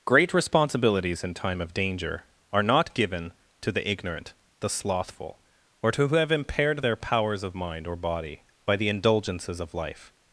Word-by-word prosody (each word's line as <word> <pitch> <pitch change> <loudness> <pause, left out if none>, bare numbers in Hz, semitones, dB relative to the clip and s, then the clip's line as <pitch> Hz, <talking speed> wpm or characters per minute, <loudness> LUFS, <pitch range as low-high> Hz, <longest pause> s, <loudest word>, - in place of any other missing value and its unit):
Great 170 +9 +7
responsibilities 120 - +3
in 90 -1 -4
time 90 +1 -3
of 85 +1 -8
danger 95 -3 -2 0.3
are - - +4
not - - +4
given 85 -1 -1 0.3
to - - -1
the - - -2
ignorant, 90 -6 -4 0.3
the - - -2
slothful, - - -4 0.4
or 115 - +4
to 140 +4 +3
who 155 - +1
have 160 -1 +4
impaired 145 -1 +1
their 120 -4 +2
powers 110 -3 0
of 95 -2 -6
mind 85 -3 -7
or 85 0 -6
body 85 -3 -5 0.2
by 100 -1 +3
the 105 +1 +1
indulgences 100 -4 +1
of 85 -2 -8
life. - - -8
100 Hz, 175 wpm, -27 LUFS, 85-125 Hz, 0.4 s, Great